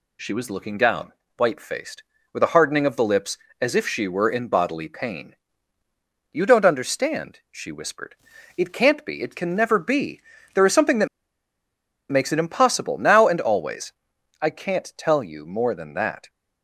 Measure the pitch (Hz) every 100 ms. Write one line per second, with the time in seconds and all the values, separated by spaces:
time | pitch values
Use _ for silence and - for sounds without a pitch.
0 | _ _ - 104 123 95 107 104 120 87
1 | - _ _ _ 120 101 - - - -
2 | _ _ _ 123 - 165 151 147 143 127
3 | 110 101 - - _ _ 123 175 214 -
4 | 98 92 110 120 120 98 87 82 80 -
5 | 123 82 - _ _ _ _ _ _ _
6 | _ _ _ 139 196 233 196 139 123 -
7 | 294 294 69 _ _ - - 73 76 -
8 | - - _ - - - 180 - 247 302
9 | - 73 120 - 175 185 220 208 160 277
10 | 85 - _ - _ - 190 311 302 240
11 | 202 _ _ _ _ _ _ _ _ _
12 | - 139 131 156 165 - 254 - - 73
13 | 135 214 214 170 - 101 73 57 - _
14 | _ _ _ _ 156 - - 185 - -
15 | - 151 98 76 76 101 120 87 78 76
16 | 101 - - _ _ _